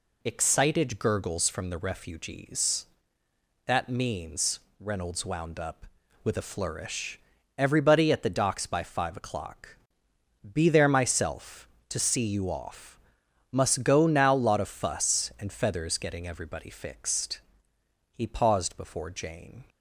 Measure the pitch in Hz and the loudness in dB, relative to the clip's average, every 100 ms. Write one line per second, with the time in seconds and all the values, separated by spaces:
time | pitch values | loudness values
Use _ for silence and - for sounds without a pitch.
0 | _ _ 117 - - - 143 160 139 107 | _ _ -8 0 2 4 4 2 0 0
1 | 113 104 90 82 - - 92 87 95 92 | 0 2 0 0 -2 -2 -6 -4 -6 -6
2 | - 82 - 85 - - - - - _ | -10 -12 -12 -12 -10 -2 -2 -2 -6 _
3 | _ _ _ _ _ _ - 127 - 123 | _ _ _ _ _ _ 0 0 0 -2
4 | 127 98 80 80 - - _ _ 98 101 | -2 -4 -6 -4 -4 -4 _ _ -6 -4
5 | 87 85 - 90 82 82 80 - - _ | -4 -6 -6 -6 -6 -8 -8 -10 -20 _
6 | _ _ 110 95 - - 87 80 85 - | _ _ -4 -4 -6 -6 -6 -6 -8 -8
7 | - - _ _ _ - 139 151 143 151 | -8 -12 _ _ _ -2 2 4 6 6
8 | 156 139 113 95 101 - - 90 85 - | 6 2 0 0 0 -2 -4 -6 -4 -6
9 | 85 90 - 76 - - - - _ _ | -6 -6 -10 -10 -10 -14 -20 -20 _ _
10 | _ _ _ _ 107 147 165 156 143 139 | _ _ _ _ -6 2 6 8 8 6
11 | 123 - 85 69 - - - _ _ - | 4 0 0 -4 -14 -20 -20 _ _ -4
12 | - 139 113 101 92 73 55 - - - | 0 0 0 -2 -2 -4 -8 -16 -20 -20
13 | _ _ _ _ _ 127 131 - 120 143 | _ _ _ _ _ 0 2 2 4 6
14 | 165 147 135 135 113 104 95 - 85 73 | 6 6 6 6 4 2 0 -4 -6 -2
15 | - - - - 101 - 113 87 80 - | -2 -2 -4 -8 -10 -2 -2 -2 -4 -4
16 | 85 87 87 85 80 82 - - 78 - | -6 -8 -10 -10 -10 -10 -12 -12 -12 -10
17 | - - - - _ _ _ _ _ _ | -4 -4 -4 -10 _ _ _ _ _ _
18 | _ - 113 - 117 101 85 - 90 85 | _ -8 -8 2 4 4 0 -8 -12 -10
19 | 87 95 87 82 82 82 - _ | -10 -10 -12 -12 -18 -20 -20 _